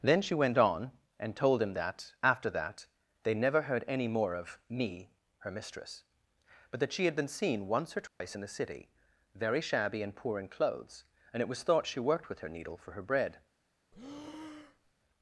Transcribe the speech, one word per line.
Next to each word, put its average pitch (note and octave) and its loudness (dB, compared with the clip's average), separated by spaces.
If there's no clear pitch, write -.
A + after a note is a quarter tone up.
Then E3+ 8
she F#3+ 0
went C3+ 4
on, G#2+ 6
and G#2+ -4
told C3+ 6
him G2 0
that, F2 -4
after B2 4
that, F2+ -6
they A2 2
never C3+ 4
heard C3+ -2
any C3 -2
more G#2+ 0
of - -8
(me) G2+ -4
her G#2 -6
mistress, - -12
but A#2+ -8
that - 0
she F#3+ 0
had E3 4
been C#3+ 0
seen A2 0
once C3 0
or - -2
twice - -10
in G2+ -6
the G2+ -8
city, - -8
very A2+ 0
shabby G#2+ 0
and G2+ -6
poor G#2+ -2
in F#2+ -6
clothes, - -2
and A#2 -2
it G#2 0
was B2 -6
thought D#3+ 4
she - -4
worked C#3+ 0
with G2 -8
her E2 -8
needle E2 -10
for - -16
her G2+ -10
bread. A2+ -2